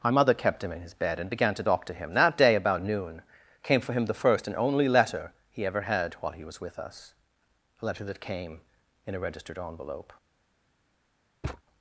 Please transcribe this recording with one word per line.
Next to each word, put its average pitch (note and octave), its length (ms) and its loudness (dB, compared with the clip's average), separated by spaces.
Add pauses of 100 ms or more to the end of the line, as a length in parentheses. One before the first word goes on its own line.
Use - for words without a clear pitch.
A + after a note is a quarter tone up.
My A#2+ 60 4
mother C3 240 6
kept - 300 2
him F2+ 80 -4
in E2 100 -8
his E2 140 -14
bed E2 240 -2
and F2+ 100 -6
began A2+ 260 0
to - 80 -8
doctor F#2+ 320 0
him; F2 200 -10
that D3+ 240 4
day, B2 180 8
about F#2+ 260 2
noon, F#2 400 -4 (420)
came C3 180 2
for - 120 -6
him A#2+ 120 0
the G#2+ 80 -2
first A2 340 2
and G2+ 80 -6
only C#3 320 0
letter A2+ 460 2 (180)
he G#2+ 140 -6
ever F#2+ 160 -2
had G2 340 -2
while D#2+ 160 -6
he D#2 140 -14
was D#2 160 -14
with F2 180 -10
us - 340 -14 (680)
a A2+ 40 -8
letter A2 180 -4
that G2 160 -8
came F2 400 -8 (480)
in G2 80 -6
a F#2 40 -6
registered F2 380 -8
envelope. E2 540 -10 (1700)